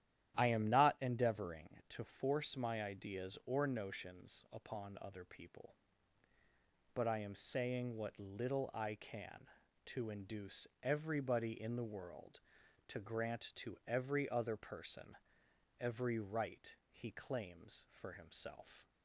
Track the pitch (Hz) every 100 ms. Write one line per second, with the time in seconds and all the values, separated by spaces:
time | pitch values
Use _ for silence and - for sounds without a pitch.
0 | _ _ _ - 120 113 107 123 147 -
1 | 127 120 120 104 90 80 85 - _ -
2 | 110 - 135 147 147 135 120 113 104 98
3 | 110 95 92 98 - 135 143 120 98 -
4 | 92 90 92 - - 113 - 107 101 98
5 | 101 95 90 - 87 - - - _ _
6 | _ _ _ _ _ _ _ _ _ -
7 | 113 110 104 98 - 131 123 123 123 110
8 | 107 - 101 101 123 139 135 110 107 107
9 | - 107 90 - - - _ _ - -
10 | 110 104 95 107 98 - - _ 127 151
11 | 156 151 127 120 113 113 110 120 113 101
12 | 87 71 - - _ - - - - 110
13 | 104 113 113 117 - - - 92 - 123
14 | 127 143 143 120 113 110 - 87 - -
15 | - - _ _ _ _ _ _ 123 117
16 | 123 113 98 110 98 90 - - _ -
17 | 113 - - 131 92 87 78 - - -
18 | 98 87 82 - - 73 - - - _